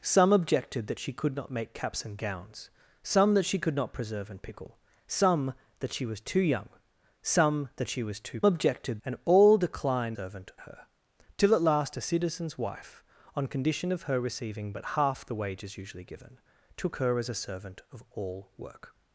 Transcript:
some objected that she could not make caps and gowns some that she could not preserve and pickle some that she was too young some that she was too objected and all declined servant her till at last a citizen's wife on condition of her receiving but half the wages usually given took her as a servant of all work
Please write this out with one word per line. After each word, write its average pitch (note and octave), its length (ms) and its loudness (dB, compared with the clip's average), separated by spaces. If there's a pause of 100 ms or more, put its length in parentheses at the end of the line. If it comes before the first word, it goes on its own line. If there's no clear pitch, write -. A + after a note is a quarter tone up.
some F#3+ 320 6
objected D3 540 2
that A#2 120 -4
she - 140 -6
could C3+ 220 -2
not C3+ 160 -8
make A#2 240 -6
caps - 280 -4
and G#2 140 -10
gowns G2+ 540 -8 (320)
some G#3 320 4
that F#3+ 100 4
she F#3+ 140 -2
could D#3 160 0
not C3+ 180 -4
preserve G#2+ 380 -6
and G2 100 -12
pickle - 380 -14 (260)
some D#3+ 480 2 (260)
that - 140 -4
she B2+ 140 -4
was A2 120 -6
too - 200 0
young C#3 300 0 (520)
some D3+ 540 2
that B2+ 120 -4
she - 140 -6
was G#2 180 -6
too - 260 -8
objected C#3+ 580 2
and B2 220 -6
all G3+ 320 8
declined B2+ 580 -2
servant F#2+ 480 -10
her - 260 -18 (500)
till G3+ 160 6
at E3+ 120 4
last D3+ 340 2
a A2+ 40 -6
citizen's E3 580 -4
wife - 440 -8 (300)
on C#3 140 -2
condition D3+ 440 -2
of F3+ 120 -4
her C3 160 0
receiving G#2+ 520 -6
but - 220 -10
half C#3 320 0
the - 80 -8
wages G2+ 440 -6
usually F#2+ 260 -12
given - 360 -16 (360)
took - 220 -4
her B2 200 2
as A#2 100 -2
a A#2 140 -6
servant F#2+ 480 -10
of A#2 220 -16
all F#2+ 460 -8
work - 380 -16 (200)